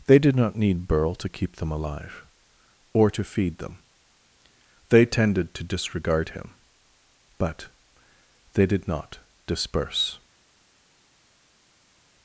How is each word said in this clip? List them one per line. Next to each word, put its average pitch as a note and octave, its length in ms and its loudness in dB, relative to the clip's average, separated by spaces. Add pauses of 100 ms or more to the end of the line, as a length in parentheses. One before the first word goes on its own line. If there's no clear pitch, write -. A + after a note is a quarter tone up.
They C#3 140 8
did C#3+ 160 4
not A#2 200 2
need F#2+ 320 0
Burl D#2+ 280 0
to - 140 -8
keep - 280 -6
them D#2+ 140 -6
alive D2+ 540 -8 (680)
or A2 180 6
to G#2+ 120 -4
feed F2+ 360 -2
them. - 240 -14 (1040)
They A#2+ 160 8
tended G2+ 480 0
to - 100 -10
disregard E2 680 -4
him. - 260 -16 (840)
But - 320 -6 (840)
they G2 120 4
did F#2 220 -4
not D#2 320 -8 (280)
disperse. - 720 -4 (2000)